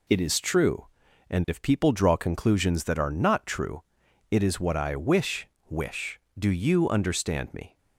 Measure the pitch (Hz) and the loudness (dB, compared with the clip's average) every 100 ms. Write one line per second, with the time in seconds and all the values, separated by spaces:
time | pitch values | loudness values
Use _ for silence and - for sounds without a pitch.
0 | _ 98 82 - - 180 131 64 - _ | _ 0 2 -2 0 2 2 0 -10 _
1 | _ _ _ 92 85 82 - 139 160 98 | _ _ _ -2 -2 -2 0 2 2 4
2 | 95 82 92 85 117 101 90 82 85 80 | 4 4 0 0 2 2 2 0 -2 -2
3 | 73 76 175 220 - - - - _ _ | -2 0 0 0 -4 -6 -6 -8 _ _
4 | _ _ _ 107 98 87 87 76 73 69 | _ _ _ 0 2 0 -2 -2 -2 -4
5 | 87 185 - - - _ _ 78 73 - | 0 0 0 -8 -12 _ _ -6 -6 -8
6 | - - _ - 101 87 120 180 165 107 | -12 -14 _ -2 0 0 2 2 2 0
7 | 92 87 - 73 60 50 - _ _ | 0 -2 -2 -4 -6 -12 -16 _ _